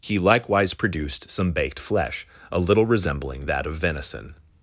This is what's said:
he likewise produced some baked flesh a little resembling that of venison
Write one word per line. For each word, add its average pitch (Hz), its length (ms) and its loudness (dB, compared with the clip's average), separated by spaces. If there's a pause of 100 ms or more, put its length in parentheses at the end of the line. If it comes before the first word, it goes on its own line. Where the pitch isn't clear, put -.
he 107 160 -2
likewise 98 560 4
produced 80 560 -4
some 92 220 0
baked 73 280 -2
flesh - 480 -2 (240)
a 87 80 0
little 101 260 4
resembling 71 640 -2
that 69 220 -2
of 78 80 -6
venison 73 600 -2 (280)